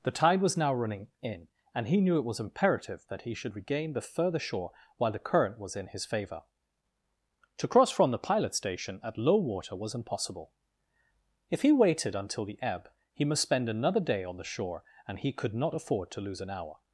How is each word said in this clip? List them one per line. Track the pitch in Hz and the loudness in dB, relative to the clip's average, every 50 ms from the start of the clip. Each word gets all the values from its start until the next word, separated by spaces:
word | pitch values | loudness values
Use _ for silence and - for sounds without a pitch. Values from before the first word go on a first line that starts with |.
| - | -2
The | - | -4
tide | - - 156 165 185 190 | 0 4 4 4 4 6
was | 196 180 - | 2 2 2
now | 170 156 143 135 | 2 0 2 2
running | 120 120 107 107 98 104 - _ _ | 0 -2 -2 -4 -6 -10 -16 _ _
in, | - 117 104 82 - _ _ _ _ _ _ | -8 -8 -8 -8 -12 _ _ _ _ _ _
and | 120 110 | -4 0
he | 98 165 208 | 2 4 4
knew | 190 180 175 | 6 6 4
it | 156 113 | 4 2
was | 117 107 - | 0 -4 -4
imperative | 110 98 _ - - 190 139 107 - - 95 82 _ _ | -6 -6 _ 2 2 4 4 2 -2 -8 -10 -12 _ _
that | 101 92 | -10 -8
he | - - - | -6 -8 -8
should | - - 120 98 | -6 -6 -8 -8
regain | 104 98 - 139 147 160 160 139 | -8 -6 -4 -4 -2 -2 -2 -4
the | 117 | -4
further | - - - - 165 185 165 151 | -6 -4 -2 0 0 0 0 -2
shore | - - - 98 87 85 - - - _ _ | -4 -2 -4 -4 -4 -6 -12 -18 -20 _ _
while | _ 120 113 | _ 0 0
the | 104 101 | 0 -4
current | - - - 175 127 95 113 110 | -4 2 4 4 4 2 -2 -8
was | 104 92 - | -12 -8 -8
in | 101 95 | -8 -10
his | 90 - 98 - | -8 -10 -10 -6
favour. | - 117 107 101 - 82 80 _ _ _ _ _ _ _ _ _ _ _ _ _ _ _ _ _ _ _ _ _ _ _ | -4 -4 -4 -4 -4 -10 -12 _ _ _ _ _ _ _ _ _ _ _ _ _ _ _ _ _ _ _ _ _ _ _
To | - - | -6 -6
cross | 123 - 151 135 - | 6 8 8 8 8
from | - - 185 135 | 6 4 4 4
the | 120 | 4
Pilot | 107 - - 196 220 151 95 - | -2 0 0 2 2 2 0 -2
Station | - - 101 90 - - - 95 95 - | -4 -4 -4 -4 -4 -6 -10 -10 -8 -8
at | 113 - | -8 -6
low | 107 113 147 196 | 0 4 4 4
water | 220 180 123 101 90 - - 98 | 4 4 0 -2 -4 -4 -8 -8
was | 92 107 110 - | -8 -6 -6 -6
impossible. | 123 113 - - - - - 87 82 78 _ _ _ _ _ _ _ _ _ _ _ _ _ _ _ _ _ _ _ _ _ | -8 -6 -6 -4 -4 -4 -6 -6 -12 -14 _ _ _ _ _ _ _ _ _ _ _ _ _ _ _ _ _ _ _ _ _
If | 170 - | -2 4
he | - 285 | 6 6
waited | 302 262 226 180 156 - - 110 95 | 8 8 8 6 6 2 -2 -2 -2
until | 98 101 101 - - 104 | -2 -4 -4 -4 -4 -4
the | 98 101 - | -6 -6 -4
ebb, | 127 120 92 87 - - _ _ _ _ _ | -4 -4 -4 -4 -8 -16 _ _ _ _ _
he | - 147 | -2 0
must | 147 151 147 - | 0 2 0 0
spend | - 143 127 123 113 | 0 0 0 0 0
another | 110 110 123 170 196 226 | -2 0 0 2 2 0
day | 170 143 117 98 92 | 0 0 -2 -2 -2
on | 90 90 | -6 -8
the | 90 85 | -8 -10
shore, | - - - 101 90 85 78 _ _ _ - _ | -10 -6 -6 -4 -4 -6 -8 _ _ _ -16 _
and | - 98 92 | -10 -8 -4
he | - 139 | -4 -4
could | - - - 117 101 | -4 -2 -4 -4 -2
not | 117 139 - 143 | -2 -2 -2 -4
afford | 120 - - 139 101 90 - | -6 -4 -2 -2 -2 -2 -6
to | - - | -8 -8
lose | 98 101 95 90 | -8 -8 -8 -8
an | 95 95 | -8 -8
hour. | 98 92 85 78 76 _ _ _ | -6 -8 -8 -10 -12 _ _ _